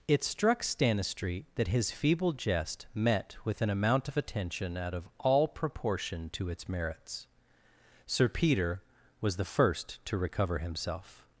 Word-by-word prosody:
It 145 -2 +4
struck 230 +3 +3
Stanistreet 100 - 0
that - - +1
his 115 +2 +2
feeble 170 +4 +2
jest 85 - -2
met 110 -2 +1
with 110 -2 -3
an 110 - +2
amount 110 +7 +3
of 145 - -6
attention 95 - -3
out 90 0 -4
of 90 +1 -7
all 135 +4 +5
proportion 105 - -3
to 95 0 -4
its 85 - -8
merits. 85 -3 -5 0.8
Sir 130 - +5
Peter 95 - +2 0.4
was 100 -5 0
the - - -1
first - - +1
to - - -2
recover 90 0 0
himself. 80 0 -6
100 Hz, 145 wpm, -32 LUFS, 90-130 Hz, 0.8 s, all